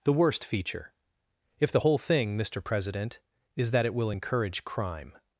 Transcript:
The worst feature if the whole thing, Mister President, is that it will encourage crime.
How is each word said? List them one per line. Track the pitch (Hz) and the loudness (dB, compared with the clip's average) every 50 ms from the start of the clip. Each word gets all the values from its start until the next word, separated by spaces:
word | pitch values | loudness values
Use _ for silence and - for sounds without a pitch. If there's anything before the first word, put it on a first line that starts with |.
| _ | _
The | 143 143 | 2 4
worst | 151 170 156 127 - - | 4 4 4 2 -2 -4
feature | - - 101 90 - - 85 - - _ _ _ _ _ _ _ _ _ _ _ _ _ _ | -4 -4 -4 -2 -4 -8 -10 -12 -16 _ _ _ _ _ _ _ _ _ _ _ _ _ _
if | 147 139 | -2 2
the | - 127 | 2 4
whole | - 151 151 | 4 4 4
thing, | 131 - - 170 147 117 104 104 | 4 2 2 2 2 2 0 0
Mister | 107 107 - - 101 | -2 -2 -2 -4 -6
President, | - - 113 104 92 101 98 101 104 117 - - _ _ _ _ _ _ _ | -4 -2 -2 0 0 -2 -4 -4 -6 -6 -8 -12 _ _ _ _ _ _ _
is | - 123 113 | -4 -2 2
that | 120 123 117 | 2 2 2
it | 117 101 | 2 0
will | 120 117 107 | 0 0 0
encourage | 104 95 - - 127 120 110 98 92 - _ | -2 -4 -4 -2 0 0 0 -2 -4 -6 _
crime. | - - - 104 90 85 78 67 64 - - _ _ _ | -6 -4 -4 -4 -4 -4 -8 -12 -14 -18 -20 _ _ _